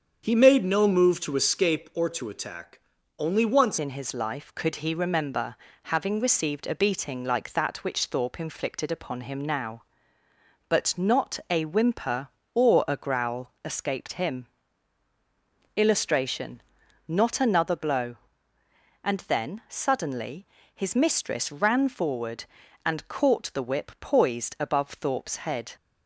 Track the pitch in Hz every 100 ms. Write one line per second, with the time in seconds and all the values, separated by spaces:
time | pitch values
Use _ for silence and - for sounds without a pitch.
0 | _ _ - 226 262 269 185 202 208 180
1 | 180 175 - 139 - - 180 156 - 175
2 | 165 - 113 98 110 87 - - _ _
3 | _ - 151 202 226 269 240 - 143 135
4 | 131 123 110 131 - - 160 - 160 165
5 | 180 165 147 123 117 - - _ - 160
6 | 190 214 247 - 151 147 - 143 208 190
7 | - 127 127 123 - - 156 - 190 -
8 | - 139 123 - 160 - - - 151 165
9 | - 123 123 139 147 143 113 113 _ _
10 | _ _ _ _ _ _ _ 165 - -
11 | 190 240 - - - 170 156 185 240 -
12 | - 123 139 _ _ 233 247 170 - 143
13 | - 131 120 123 127 _ 156 - - 135
14 | - - 175 127 123 _ _ _ _ _
15 | _ _ _ _ _ _ _ - 214 208
16 | - 143 131 - 120 123 _ _ _ _
17 | - 170 233 - 254 185 165 175 156 135
18 | 120 120 _ _ _ _ _ _ _ _
19 | 196 196 - 131 117 208 _ - - 269
20 | 147 127 113 151 _ _ _ - 190 240
21 | 311 - - 117 - 147 208 254 269 -
22 | 165 127 117 117 - - - _ 165 160
23 | - - 277 240 - 139 120 139 - -
24 | - 269 147 120 - - 147 143 143 -
25 | 147 127 - - 165 131 113 - _ _